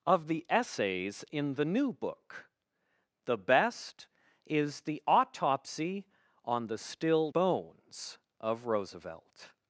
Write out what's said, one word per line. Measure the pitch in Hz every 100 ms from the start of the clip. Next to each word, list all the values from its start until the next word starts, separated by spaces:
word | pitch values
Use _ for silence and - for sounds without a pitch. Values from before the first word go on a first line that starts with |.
Of | - 180 156
the | 160 -
essays | 202 247 - 101 92 95 101 -
in | 151 143
the | 131
new | 147 208 285
book | 147 98 - _ - - _ _ _ _ _ _ _
the | - 117
best | 92 131 220 - - - - _ _ _ -
is | 151 147 139
the | - 156 -
autopsy | 196 262 - 160 135 - - 165 196 - _ _ _
on | - 120
the | 113 113
still | - - 160 160 156
bones | 160 185 131 82 - _ - - - _ _
of | 113 113
Roosevelt. | 120 107 95 90 87 82 _ - - _